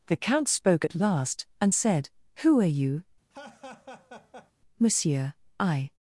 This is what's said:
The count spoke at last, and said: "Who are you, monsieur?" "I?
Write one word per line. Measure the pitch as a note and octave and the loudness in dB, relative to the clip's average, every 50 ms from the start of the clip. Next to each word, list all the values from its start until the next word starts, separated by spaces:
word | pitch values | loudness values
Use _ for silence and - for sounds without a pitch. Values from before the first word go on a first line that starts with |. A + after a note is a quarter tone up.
| _ | _
The | - E3+ | -2 -4
count | - - G#3 C4 D#4 D4 - | -2 0 0 0 0 2 0
spoke | - - - G3 F3 D#3 | -2 2 4 2 4 4
at | - D3+ - | 2 -2 -2
last, | D#3+ G3+ G#3 F#3 C#3+ C3 - - - - _ _ _ | 0 0 0 2 0 -2 -4 -6 -10 -12 _ _ _
and | G#3 G3+ F#3 | 0 0 0
said: | - - A3+ F#3 D3 C#3 - _ - - _ _ | 2 0 0 0 0 -2 -6 _ -20 -20 _ _
"Who | - - D#4+ D#4 B3 | 0 2 4 4 6
are | G3+ E3 D3 | 4 2 2
you, | C#3+ C3+ C3+ C#3 D3+ F3+ _ _ _ _ _ _ C#4 D4 - - _ - C4 A#3 - _ C4+ B3+ B3+ _ _ B3 G#3 _ _ - A#3+ _ _ _ _ _ _ _ _ | 0 0 0 -2 -4 -8 _ _ _ _ _ _ -20 -20 -20 -20 _ -18 -18 -18 -18 _ -20 -20 -20 _ _ -20 -20 _ _ -20 -20 _ _ _ _ _ _ _ _
monsieur?" | A#3 A3+ - - - E3 C#3+ C3+ C3+ C#3+ - _ - - _ - | 0 2 2 0 0 0 -2 -2 -4 -6 -10 _ -20 -20 _ -4
"I? | G3+ F#3 D3+ C3+ C3+ C#3+ _ _ _ _ | -2 -2 -2 -2 -4 -8 _ _ _ _